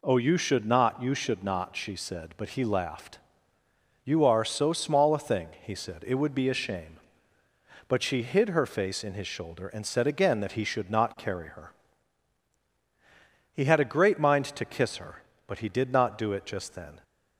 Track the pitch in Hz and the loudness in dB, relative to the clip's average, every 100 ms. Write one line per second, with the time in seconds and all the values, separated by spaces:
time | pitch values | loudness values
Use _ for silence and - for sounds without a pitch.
0 | 160 127 123 175 - 131 107 123 117 - | 4 4 4 2 2 0 4 4 4 2
1 | 127 139 - 98 98 92 90 - - 92 | -4 -2 -2 -2 -2 -2 -4 -8 -8 -10
2 | - 90 82 - 104 135 120 98 85 78 | -8 -10 -10 -10 -8 -4 0 0 -2 -10
3 | - - _ _ _ _ _ _ _ _ | -18 -20 _ _ _ _ _ _ _ _
4 | - 160 143 110 110 - 151 170 - 143 | 0 4 6 6 2 0 0 0 2 4
5 | 151 151 - 104 82 - - 95 - 82 | 4 2 0 -2 -2 -14 -10 -10 -10 -12
6 | - 127 151 135 131 127 - 92 80 80 | -4 0 0 0 0 -2 -4 -8 -10 -20
7 | _ _ _ _ _ _ _ - _ 127 | _ _ _ _ _ _ _ -20 _ -2
8 | - 131 117 190 220 165 127 - 95 92 | 0 -2 0 2 2 0 0 -2 -4 -4
9 | 107 95 90 - 85 85 95 107 107 - | -8 -8 -8 -8 -10 -10 -10 -10 -2 0
10 | 127 143 190 110 101 113 104 - 95 110 | 0 2 2 2 -2 -4 -4 -4 0 2
11 | 117 - - 90 78 - 78 _ _ _ | 2 -2 -6 -6 -8 -16 -20 _ _ _
12 | _ _ _ _ _ _ _ _ _ _ | _ _ _ _ _ _ _ _ _ _
13 | _ _ _ _ _ - 139 156 123 143 | _ _ _ _ _ -2 4 4 4 4
14 | 196 175 147 143 135 - 117 - 123 - | 4 4 4 4 0 -6 -8 -2 -2 -2
15 | - - _ _ - 101 110 120 131 131 | -14 -16 _ _ -14 -8 -4 -2 2 2
16 | 120 104 107 98 - 98 - - 78 80 | 2 0 -4 -4 -6 -10 -10 -14 -16 -18
17 | _ _ _ | _ _ _